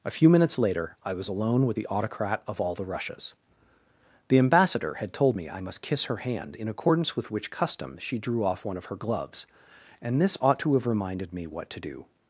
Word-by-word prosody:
A - - -5
few 160 - +7
minutes 170 -3 +6
later 90 -9 0
I 95 - -3
was 95 +1 -5
alone 110 +6 +2
with 115 -4 -1
the 110 - -4
autocrat 105 +2 -2
of - - -5
all 90 - -1
the 95 +1 -7
Russias. 95 - -5 1.0
The 130 - +8
Ambassador 170 +9 +5
had - - -7
told 135 -7 +3
me 85 -5 -7
I 95 - -10
must 95 0 -7
kiss 150 -1 +2
her 125 - -3
hand, 125 0 -6
in 110 -1 -8
accordance 165 +8 +1
with 120 -2 -5
which 105 - -4
custom - - -3
she 125 - -5
drew 115 0 -2
off 95 +2 -2
one 100 -3 -4
of 90 - -10
her - - -8
gloves, - - -5 0.6
and 120 +4 0
this 190 0 +4
ought 135 +1 +5
to 150 - +1
have 125 -2 +3
reminded 95 -5 -2
me 85 -2 -8
what 80 - -10
to - - -9
do. - - -11
110 Hz, 225 wpm, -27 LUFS, 95-135 Hz, 1.0 s, The